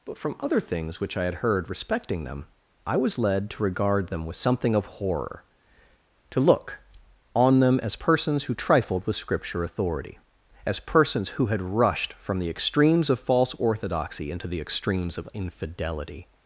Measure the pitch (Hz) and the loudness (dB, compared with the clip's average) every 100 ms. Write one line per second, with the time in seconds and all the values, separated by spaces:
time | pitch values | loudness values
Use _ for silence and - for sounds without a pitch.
0 | - 151 156 135 285 285 - 85 80 - | -12 -8 -6 -6 0 0 0 -4 -4 -4
1 | 98 101 90 87 117 98 82 90 - 240 | -4 -2 -2 0 0 0 -2 -8 -4 -4
2 | - 87 65 69 76 _ _ _ 90 143 | -2 -6 -4 -8 -12 _ _ _ -2 0
3 | 247 - 107 98 101 - 104 90 101 101 | 0 0 2 2 -2 -2 -2 2 2 2
4 | 90 85 82 - 120 127 123 107 - - | 0 -4 -4 0 0 2 2 2 0 -6
5 | 98 80 55 - _ _ _ _ _ _ | -2 -2 -4 -10 _ _ _ _ _ _
6 | _ _ _ - 147 143 - - _ - | _ _ _ 2 6 4 2 -14 _ -20
7 | _ _ _ 117 127 131 131 127 110 - | _ _ _ 4 6 8 6 4 0 -2
8 | - 160 - 147 - 120 - 151 - 92 | 2 2 2 -2 -2 -4 4 2 4 -2
9 | 101 - - 87 - 87 85 - 92 76 | -2 -4 -2 -4 -2 -4 -4 -2 -2 -2
10 | - - _ _ _ - - 101 - 165 | -8 -16 _ _ _ -8 -4 -4 2 2
11 | 151 120 95 - 113 107 92 104 113 82 | 4 0 -4 -2 0 0 -2 2 2 2
12 | - - - 95 87 80 - 151 151 165 | -8 -8 -4 -2 -2 -2 -2 4 4 4
13 | 151 127 - 127 127 - 113 110 98 82 | 2 0 2 2 2 0 -2 0 -2 -4
14 | 76 - 73 87 87 85 76 - - 92 | -4 -6 -6 -6 -6 -6 -4 -4 -2 -2
15 | 87 - 85 107 90 - 80 82 82 78 | -2 -6 -10 -8 -8 -8 -10 -6 -6 -4
16 | 73 76 - _ | -8 -12 -16 _